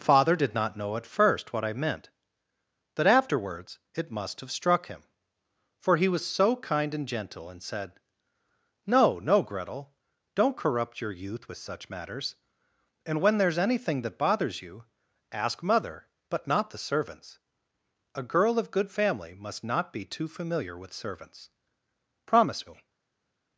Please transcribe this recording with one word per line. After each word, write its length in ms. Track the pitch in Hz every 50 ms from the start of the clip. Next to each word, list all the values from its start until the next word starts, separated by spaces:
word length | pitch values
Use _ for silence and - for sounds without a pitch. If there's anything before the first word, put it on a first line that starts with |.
Father 340 | - - 143 135 139 165 175
did 200 | 156 147 117 -
not 200 | 117 107 110 -
know 220 | 104 104 104 107
at 80 | 117 -
first 480 | - - - 208 202 117 85 - - -
what 100 | 110 107
I 100 | 110 107
meant, 360 | 123 151 156 104 78 - - _ _ _ _ _ _ _ _ _ _ _ _ _ _ _ _ _
that 100 | - 156
afterwards 720 | 185 233 262 262 - 151 123 98 95 87 85 90 - - _ _ _ _
it 160 | 165 160 151
must 320 | 113 107 98 92 - -
have 80 | 135 127
struck 380 | - - - 180 175 175 -
him, 160 | - 95 73 _ _ _ _ _ _ _ _ _ _ _ _ _ _ _ _
for 160 | - 190 175
he 120 | 156 180
was 180 | 190 180 165 -
so 300 | - - - 190 220 254
kind 400 | 247 - - 151 147 151 151 147
and 120 | 151 143
gentle, 440 | 120 123 113 101 95 - 90 82 87
and 100 | 92 90
said: 380 | - - - 104 98 90 _ _ _ _ _ _ _ _ _ _ _ _ _ _ _ _ _ _ _
"No, 360 | - 233 269 240 151 98 87
no, 240 | 90 131 190 208 123
Gretel, 500 | - 101 95 87 87 104 139 139 _ _ _ _ _ _ _ _ _ _
don't 240 | - 220 269 269
corrupt 440 | - - 160 123 120 117 - - -
your 100 | 120 107
youth 400 | 98 87 95 98 107 117 - -
with 80 | 90
such 320 | - - - 92 - - _
matters, 480 | 101 90 85 87 104 131 - - - _ _ _ _ _ _ _ _ _ _ _ _ _ _
and 160 | 165 156 156
when 180 | 165 208 220 208
there's 180 | 196 180 160
anything 440 | 170 180 226 254 240 - - 151 131 113
that 140 | 113 -
bothers 440 | _ 147 170 214 208 180 117 92 -
you, 240 | 92 87 90 113 117 _ _ _ _ _ _ _ _ _ 113
ask 280 | 110 107 117 - -
Mother, 460 | 165 185 226 226 110 90 78 - _ _ _ _ _ _
but 180 | 180 - -
not 220 | 139 143 185 214 -
the 80 | -
servants. 640 | 104 - - - 151 - - 80 - - - - _ _ _ _ _ _ _ _ _ _ _ _ _ _ _ _
A 80 | 139 127
girl 340 | 113 - 170 196 226 233
of 140 | 233 202 180
good 180 | - 190 202 196
family 440 | - - 208 202 156 104 85 82 90
must 320 | 95 101 104 - - -
not 260 | 113 120 156 180 -
be 140 | - 117 98
too 240 | _ - - 160 156
familiar 480 | - - 170 165 170 160 107 87 87
with 160 | 87 92 95 -
servants. 560 | - - 107 92 80 80 - - - - _ _ _ _ _ _ _ _ _ _ _ _ _ _ _ _
Promise 400 | - - - 214 143 101 - -
me." 200 | - 78 - _ _ _ _ _ _ _ _ _ _ _ _ _ _ _